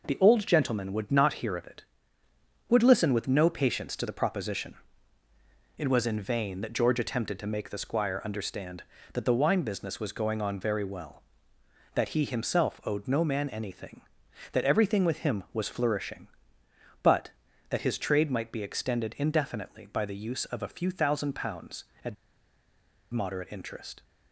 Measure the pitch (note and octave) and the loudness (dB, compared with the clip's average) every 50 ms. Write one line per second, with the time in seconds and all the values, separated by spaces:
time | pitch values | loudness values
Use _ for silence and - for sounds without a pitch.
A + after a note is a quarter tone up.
0 | - - - - F#3+ G3+ A#3+ A3+ G3 - F3 D#3+ C#3+ - A2+ G2+ F#2+ G2 F#2+ G#2+ | -2 -4 2 6 8 8 8 6 4 4 4 4 4 2 -2 -4 -4 -2 -4 -4
1 | G#2 - C3+ C#3+ C#3 D3 - - - G#2+ F#2 F2 - - - - - _ _ _ | -2 2 4 4 4 4 2 -2 -4 -4 -4 -4 -8 -10 -20 -20 -20 _ _ _
2 | _ _ _ _ _ _ _ _ _ _ _ _ _ _ A3+ A#3+ A3 B3+ B3+ - | _ _ _ _ _ _ _ _ _ _ _ _ _ _ 4 6 8 8 8 8
3 | F3 D3 B2+ A#2 - C3+ C3 D3 D#3 E3+ - - C#3+ A#2+ - - F#2 F2 - - | 8 4 4 2 2 4 4 4 4 4 2 2 0 0 0 -2 -8 -8 -6 -6
4 | - G#2+ G#2 - B2+ G#2+ - G#2 F#2+ G#2 G2+ - - - - - - - _ _ | -6 -6 -2 -2 -2 -2 -2 -4 -4 -4 -4 -4 -6 -10 -14 -18 -20 -20 _ _
5 | _ _ _ _ _ _ _ _ _ _ _ _ _ _ _ - D#3 C3 C3 B2 | _ _ _ _ _ _ _ _ _ _ _ _ _ _ _ -4 0 2 2 2
6 | A2 A#2 A2 G#2+ F#2+ - A#2+ A#2 A2 G2+ F#2 F#2 G#2+ A2 A#2 - A#2 A#2+ A#2+ B2 | 2 2 -2 -2 -2 -2 -2 -2 -2 -4 -4 -6 -6 -6 -2 2 2 2 2 2
7 | A2+ - - B2+ A2 - G2+ - - G#2 G#2+ G#2+ - - - G2+ - - - A2 | -2 -2 -2 -4 -4 -4 -6 -6 -4 -4 -4 -4 -6 -6 -8 -10 -8 -4 -2 -2
8 | G#2 G2 F#2 - - A2 G2+ G#2 - - - G#2+ F#2+ F2+ F2+ E2+ - _ - - | 0 0 -2 -4 -4 -6 -6 -4 -6 -6 -8 -8 -8 -8 -12 -12 -16 _ -20 -20
9 | - - - B2 A2 B2+ A#2+ A#2+ C#3 E3 G3 F#3 D3 A#2 G2 - - G2 - - | -20 -8 -8 -2 0 2 2 4 4 2 2 2 0 -2 -4 -4 -6 -8 -6 -6
10 | A2 G2 - - A2 A2 A2 A2 G#2+ G2+ G2+ G2 G2 A2 G#2+ G#2+ G2+ F#2+ G2 F#2 | -6 -6 -4 -2 -2 -2 0 0 -2 -2 -2 -2 -2 -2 -2 -2 -2 -4 -6 -8
11 | D#2+ C#2+ - - _ _ _ _ _ _ _ _ _ _ _ _ - _ _ B2+ | -10 -12 -14 -20 _ _ _ _ _ _ _ _ _ _ _ _ -20 _ _ -2
12 | A2+ - - D#3 D3 - C3 A#2 G#2 - - F3 D3+ A2 - - - A#2 G#2 G2+ | -2 0 0 -2 0 0 -2 -4 -4 0 2 2 2 2 -2 -4 -4 -4 -4 -2
13 | G2+ B2+ C3 D3+ E3+ D#3 C3+ C#3+ D3 C#3+ - A2 A2+ G2 - - - - - - | -2 0 0 2 2 0 0 -2 -2 -4 -4 -6 -6 -8 -8 -12 -14 -14 -14 -18
14 | _ _ _ _ _ _ _ - - - - B2+ - C3+ D3 G3+ A3 - - G3 | _ _ _ _ _ _ _ -20 -20 0 0 2 4 4 4 4 4 4 4 2
15 | F#3 F3 D3+ - - D3+ A#2+ G2+ - _ - A2 G#2 - - - B2 A#2 A2 G2 | 2 2 0 2 0 0 0 0 -4 _ -4 -4 -4 -4 -2 0 0 0 0 0
16 | - - - - G#2+ - - _ _ _ _ _ _ _ _ _ - - - _ | -4 -8 -10 -12 -16 -20 -20 _ _ _ _ _ _ _ _ _ -20 -20 -20 _
17 | - F3 A#2 - - - _ _ _ _ _ _ _ _ - A#2 - C3 - - | 4 4 4 4 0 -10 _ _ _ _ _ _ _ _ -4 0 0 -2 -2 -2
18 | - - D3 D3 D#3+ D3 C3 A#2 A#2 - - A2+ G#2 G2 - - - C3+ B2 A#2+ | 0 2 4 4 4 2 0 -2 -2 -4 -6 -6 -6 -4 -6 -6 -2 -2 0 0
19 | A2 A2 - - C#3+ D#3 D3+ D#3+ C#3 - - G#2+ G2 - _ - G2+ G2+ - A#2 | -2 -4 -4 -2 -2 2 2 0 -2 0 -6 -8 -8 -10 _ -18 -18 -6 -4 -4
20 | G#2+ G2+ G2 G2+ G#2 A2+ B2+ - - - - A2 G#2+ - - - F3 F#3 F3 - | -4 -4 -6 -6 -6 -6 -6 -6 -6 -6 -6 -6 -6 -8 -6 -4 -4 -4 0 0
21 | D#3+ C#3+ D3 - D3 C#3+ C#3 - - A2 F#2 E2+ - - - - - _ _ - | 0 0 0 0 -2 -4 -4 -4 -6 -6 -6 -8 -12 -14 -14 -16 -16 _ _ -8
22 | - B2 G#2 _ _ _ _ _ _ _ _ _ _ _ _ _ _ _ _ _ | -8 -8 -8 _ _ _ _ _ _ _ _ _ _ _ _ _ _ _ _ _
23 | _ _ A#2+ A#2 G2+ F#2 F#2+ F#2 F2+ - G#2+ G2 F2+ - - - - - - - | _ _ -4 -4 -2 -2 -4 -6 -6 -8 -8 -10 -10 -10 -12 -12 -12 -14 -18 -18
24 | _ _ _ _ _ _ | _ _ _ _ _ _